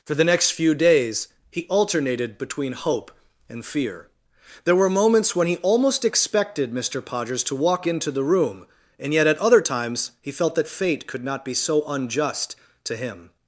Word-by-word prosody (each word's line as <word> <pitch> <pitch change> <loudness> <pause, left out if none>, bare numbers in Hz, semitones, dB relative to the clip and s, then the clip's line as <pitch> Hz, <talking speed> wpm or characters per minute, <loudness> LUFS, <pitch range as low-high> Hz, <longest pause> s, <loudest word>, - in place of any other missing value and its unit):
For 150 - -5
the 160 - +4
next 175 +1 +4
few 160 -1 +2
days 125 -9 +3 0.2
he 170 -1 -7
alternated 140 - 0
between 135 -3 -5
hope 125 - -4 0.4
and 115 0 -12
fear. 145 -4 -5 0.6
There 175 +1 +5
were 190 +1 +4
moments 220 +3 +4
when 175 -1 +2
he 175 0 0
almost 255 +8 +2
expected 205 - +1
Mister 125 +1 -3
Podgers 125 0 -4
to 140 - -2
walk 180 +5 0
into 165 -2 -2
the 135 -2 -3
room, 115 - 0 0.3
and 140 +2 -5
yet 155 0 +5
at 155 -1 +4
other 225 +3 +6
times 120 -1 -2
he 140 - -9
felt 160 +4 -2
that - - 0
Fate 170 -4 -3
could 130 -2 -9
not 135 +1 -6
be 130 - -6
so 150 +3 +1
unjust 140 -1 -3 0.3
to - - -4
him. 110 -8 -10
150 Hz, 185 wpm, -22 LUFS, 125-175 Hz, 0.6 s, other